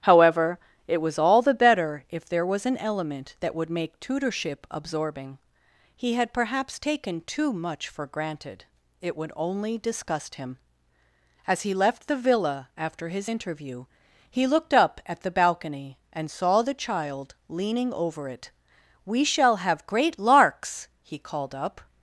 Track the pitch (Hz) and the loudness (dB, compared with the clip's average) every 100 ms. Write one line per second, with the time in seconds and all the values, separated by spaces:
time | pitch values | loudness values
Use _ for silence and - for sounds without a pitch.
0 | - 175 165 165 165 180 _ _ - 165 | 10 10 10 6 -2 -4 _ _ -2 -2
1 | 160 151 160 220 262 240 240 208 160 147 | 0 2 6 6 4 4 6 6 0 -6
2 | _ 165 - 170 180 202 254 254 220 202 | _ -10 -4 -2 0 -2 -2 -4 -4 -4
3 | 160 139 135 - 170 160 160 170 160 _ | -4 -8 -12 -6 -6 -4 -4 -4 -6 _
4 | - 269 262 - 165 143 - 156 151 156 | -8 -4 -4 -4 -8 -10 -12 -12 -6 -6
5 | 156 147 135 139 _ _ _ _ _ _ | -4 -8 -16 -18 _ _ _ _ _ _
6 | 247 233 233 - 220 269 262 - 294 302 | -4 -2 -2 -2 -2 -4 -6 -8 -6 -6
7 | - 170 - - 302 196 170 151 - - | -6 -8 -8 -4 -2 -2 -6 -8 -10 -10
8 | 143 156 156 151 147 95 _ _ _ _ | -8 -6 -6 -8 -14 -18 _ _ _ _
9 | 175 156 156 - 170 196 214 226 233 226 | -8 -6 -10 -6 -4 -4 -4 -4 -6 -8
10 | - 156 - - 127 127 _ _ _ _ | -6 -6 -6 -12 -12 -12 _ _ _ _
11 | _ _ _ _ - 180 208 190 196 240 | _ _ _ _ -4 -2 -2 2 2 2
12 | - 285 247 240 160 139 131 - 160 - | -4 0 2 2 0 -4 -12 -8 -8 -6
13 | 165 196 202 226 190 151 143 123 131 _ | -8 -8 -6 -6 -6 -8 -10 -12 -14 _
14 | _ _ _ 254 262 311 320 254 170 - | _ _ _ -2 2 2 4 6 6 2
15 | - 170 190 180 175 170 160 139 139 135 | -12 -8 -2 4 4 2 -8 -10 -12 -18
16 | _ 165 156 - 180 202 240 269 - 190 | _ -8 -8 -2 2 2 2 -6 -4 -4
17 | 147 139 139 - _ 165 202 240 247 - | -4 -8 -12 -20 _ -6 -4 -2 -4 -2
18 | 170 156 139 120 - _ _ _ _ _ | -4 -4 -10 -12 -16 _ _ _ _ _
19 | - 233 294 - 254 208 185 156 - 214 | -4 0 0 4 4 4 0 -2 -2 0
20 | 320 247 214 277 180 - - - - _ | 0 0 6 8 6 2 -14 -12 -16 _
21 | _ 147 - 151 139 135 165 - - _ | _ -14 -8 -8 -6 -6 -8 -8 -20 _